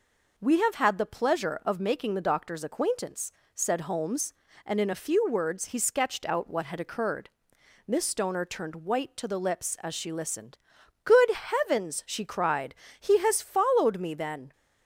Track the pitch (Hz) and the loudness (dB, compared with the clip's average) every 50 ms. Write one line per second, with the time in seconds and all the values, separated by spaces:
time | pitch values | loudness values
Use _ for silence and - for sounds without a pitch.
0 | _ _ _ _ _ _ _ _ 196 254 320 330 427 453 392 - 277 214 202 185 | _ _ _ _ _ _ _ _ 2 4 4 4 4 2 2 4 2 2 4 2
1 | 214 - - - 233 262 - - 196 160 143 - - - 202 175 196 196 269 285 | -2 -4 -2 -2 2 2 2 2 0 -4 -4 -2 -2 -4 -2 0 0 -2 0 0
2 | - 214 190 190 170 180 151 156 - - 170 156 156 147 - - 285 427 494 - | -2 -4 -4 -2 0 0 0 0 -2 -8 -8 -8 -8 -10 -4 -2 0 0 0 -2
3 | - 151 - - - - _ _ _ _ _ - - - 175 170 160 160 180 165 | -4 -10 -8 -10 -10 -10 _ _ _ _ _ -4 0 0 0 -2 -2 -4 -2 -2
4 | 156 165 233 302 - - _ _ _ _ - - - - 208 208 208 196 185 - | -2 -2 -2 -4 -4 -6 _ _ _ _ -20 -20 -6 -2 0 0 0 0 -2 -6
5 | - - 320 415 466 359 240 190 160 160 175 190 - - - 240 - - _ 277 | -2 2 2 2 2 2 0 0 0 0 -2 -4 -8 -6 -4 -2 -2 -2 _ 0
6 | 254 262 - - - - 160 170 - - 160 165 160 139 165 170 165 - - - | -2 -2 -4 -8 -4 -2 -2 -2 -2 -2 -4 -4 -4 -4 -8 -8 -8 -8 -4 -2
7 | 226 208 151 127 107 - _ _ _ _ _ _ _ _ - _ _ - 226 339 | -2 -2 -2 -4 -8 -16 _ _ _ _ _ _ _ _ -20 _ _ -2 -2 0
8 | - - - - 202 185 185 180 175 _ - - 180 156 160 165 156 180 233 254 | 0 -2 -2 -2 -2 0 0 -2 -4 _ -6 -8 -8 -10 -10 -10 -4 -2 -2 -2
9 | 277 - _ - - 208 196 185 185 185 175 _ - - - - - 170 160 - | -2 -6 _ -10 -6 -4 -4 -2 0 0 -2 _ -4 -8 -6 -6 -8 -8 -8 -6
10 | - 165 160 165 156 - - - 107 120 - _ _ _ _ - - _ _ _ | -6 -6 -6 -6 -4 -6 -6 -8 -10 -18 -20 _ _ _ _ -20 -20 _ _ _
11 | _ - 440 494 494 480 403 - - - - 539 587 403 294 220 185 160 143 - | _ 8 8 8 8 6 2 -4 -4 -4 -2 -2 0 0 0 -2 -2 -4 -8 -10
12 | - - - - 208 - - - 180 165 151 139 135 131 - - - - - _ | -8 -8 -8 -8 -8 -6 -2 0 2 2 2 0 -2 -6 -12 -18 -20 -20 -20 _
13 | - - 403 392 349 440 - - - - - 392 415 523 523 480 320 226 190 180 | 2 4 4 6 6 4 2 2 -4 -2 0 2 4 6 6 6 4 4 2 0
14 | 180 165 156 151 156 151 151 143 127 143 _ _ _ _ _ _ _ | -6 -6 -4 -4 -4 -6 -6 -8 -10 -18 _ _ _ _ _ _ _